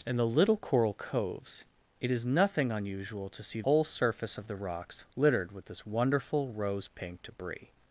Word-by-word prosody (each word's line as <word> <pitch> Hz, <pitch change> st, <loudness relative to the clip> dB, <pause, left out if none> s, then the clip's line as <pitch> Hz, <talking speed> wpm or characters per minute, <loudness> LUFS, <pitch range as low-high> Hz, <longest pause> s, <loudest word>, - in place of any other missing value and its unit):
In 120 Hz, -, 0 dB
the 120 Hz, -, +3 dB
little 195 Hz, -, +5 dB
coral 115 Hz, -, +2 dB
coves -, -, -4 dB, 0.4 s
it 125 Hz, -, -2 dB
is 120 Hz, -2 st, 0 dB
nothing 150 Hz, -, +3 dB
unusual 100 Hz, -1 st, -5 dB
to 105 Hz, -, -10 dB
see 110 Hz, +2 st, -1 dB
whole 155 Hz, +3 st, +6 dB
surface 115 Hz, -6 st, 0 dB
of 105 Hz, -, -9 dB
the 105 Hz, -2 st, -7 dB
rocks 90 Hz, -3 st, -6 dB
littered 130 Hz, -10 st, +4 dB
with 95 Hz, -1 st, -14 dB
this -, -, -11 dB
wonderful 135 Hz, +4 st, +1 dB
rose 100 Hz, -2 st, -3 dB
pink 90 Hz, -1 st, -11 dB
debris. -, -, -10 dB
115 Hz, 175 wpm, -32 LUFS, 100-135 Hz, 0.4 s, whole